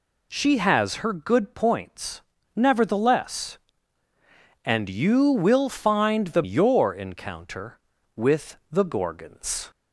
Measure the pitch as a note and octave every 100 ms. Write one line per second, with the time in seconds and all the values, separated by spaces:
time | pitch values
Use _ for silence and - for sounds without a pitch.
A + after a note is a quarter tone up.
0 | _ _ _ - C#4+ C4+ F#3 C3+ G2+ -
1 | A3 F3+ - A#3+ G3+ - A3+ D#3 E2+ -
2 | - - _ _ _ - C4+ A#3 G#3+ G3+
3 | A3+ A3 - - - - _ _ _ _
4 | _ _ _ _ _ _ - A2+ F#2+ F#2+
5 | F3 B3+ C#4+ C4 E3+ C4 C#4 - G#3+ G#3+
6 | G#3+ A3 F#3 E3+ F#2+ A2 A3 B3 A2 F2+
7 | F#2+ F2+ - E2 F2+ F#2+ G#2+ - _ _
8 | _ - B2 D3+ - - _ E3+ F#3 A2
9 | F2 E2 E2 - - - - _ _